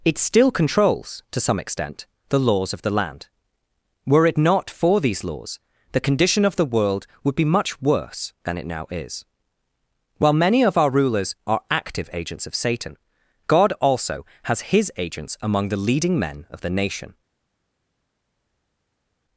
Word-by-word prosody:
It 160 -3 +2
still 245 +5 +5
controls, 195 - +1
to - - -2
some - - +1
extent, - - -7 0.2
the 140 - +3
laws 100 -7 +1
of - - -10
the 105 - 0
land. 95 -9 -3 0.8
Were 150 +5 +6
it 165 - +2
not 175 +5 +3
for 185 +4 +2
these 105 -9 -1
laws, - - -8 0.3
the - - +1
condition 175 +9 +3
of 200 - +1
the 165 -9 0
world 100 -3 0 0.2
would 140 -1 0
be 165 - +2
much 185 +3 0
worse 135 - -1
than 85 0 -3
it 85 - -9
now 80 -2 -7
is. - - -8 0.9
While 150 0 +4
many 185 +11 +4
of 195 -6 +3
our 150 -3 +5
rulers 130 -8 +1
are - - +1
active - - -3
agents 85 -1 -7
of - - -7
Satan, 115 - -3 0.5
God 185 +7 +5
also 135 -5 0 0.2
has - - -3
His 205 -1 +4
agents 90 -2 -7
among 100 -2 -1
the 100 -1 -3
leading 155 - +1
men 75 - -5
of - - -17
the 85 - -4
nation. 100 +1 -4
135 Hz, 160 wpm, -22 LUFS, -, 0.9 s, Were